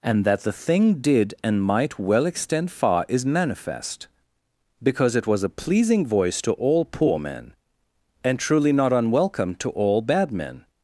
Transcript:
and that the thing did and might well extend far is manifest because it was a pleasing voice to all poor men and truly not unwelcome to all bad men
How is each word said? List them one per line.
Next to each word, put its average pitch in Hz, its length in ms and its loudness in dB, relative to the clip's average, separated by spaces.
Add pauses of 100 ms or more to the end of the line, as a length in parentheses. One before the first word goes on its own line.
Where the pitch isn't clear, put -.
and 107 220 2
that 101 160 2
the 107 100 -4
thing 196 440 2
did 127 380 2 (100)
and 104 200 0
might 104 360 0
well 107 260 2
extend 170 460 -4
far 87 360 0
is 127 180 -2
manifest 135 840 -6 (720)
because 127 340 0
it 117 120 0
was 104 160 2
a 98 60 -2
pleasing 214 560 0
voice 98 360 0
to 113 120 -2
all 156 320 0
poor 95 340 0
men 65 360 -10 (720)
and 127 160 0
truly 147 320 2
not 135 220 2
unwelcome 117 640 0
to - 160 -8
all 104 300 0
bad 147 300 -2
men 67 340 -8 (180)